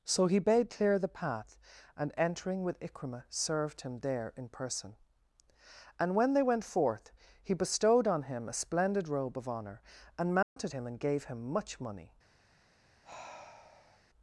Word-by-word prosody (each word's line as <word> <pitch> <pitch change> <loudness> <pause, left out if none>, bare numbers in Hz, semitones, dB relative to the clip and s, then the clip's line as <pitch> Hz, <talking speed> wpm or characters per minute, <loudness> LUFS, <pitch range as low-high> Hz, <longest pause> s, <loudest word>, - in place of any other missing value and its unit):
So 185 -1 +4
he 195 +3 +5
bade 220 +3 +5
clear 205 -1 +3
the 195 - 0
path 115 - -6 0.4
and 145 -1 -4
entering 180 +3 0
with 175 -1 -3
Ikrimah, 140 -7 -10
served 150 0 -1
him 125 -3 -9
there 125 -4 -3
in 130 -2 -11
person 115 -5 -6 1.1
and 175 +2 +2
when 245 +5 +5
they 280 - +6
went 240 -4 +3
forth - - 0 0.3
he 195 - 0
bestowed 215 +6 +5
on 170 -8 +2
him 120 -4 -7
a - - -10
splendid 185 +6 +1
robe 135 -4 -3
of 130 - -8
honour 110 -3 -7 0.3
and 175 +2 0
mounted 190 0 0
him 130 -3 -7
and 120 0 -9
gave 145 +1 -1
him 125 -1 -8
much 210 -3 -3
money. 105 -9 -11
160 Hz, 155 wpm, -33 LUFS, 125-195 Hz, 1.1 s, they